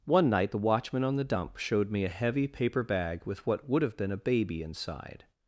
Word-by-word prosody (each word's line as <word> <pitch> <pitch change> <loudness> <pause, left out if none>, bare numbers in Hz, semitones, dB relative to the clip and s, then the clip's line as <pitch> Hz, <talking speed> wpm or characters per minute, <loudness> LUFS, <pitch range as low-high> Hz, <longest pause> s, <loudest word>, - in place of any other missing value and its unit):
One 165 -1 +6
night 100 -2 +2
the 105 - -2
watchman 110 +4 +1
on 135 +1 +1
the 140 - 0
dump - - -3
showed 105 -2 +1
me 100 -2 0
a - - 0
heavy 120 +9 0
paper 125 -2 -1
bag 90 -6 -2
with 100 0 -6
what 140 - -1
would 150 +4 +3
have 120 -7 0
been 100 -1 -2
a - - -3
baby 105 -8 0
inside. 80 -1 -9
110 Hz, 230 wpm, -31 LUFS, 100-130 Hz, -, One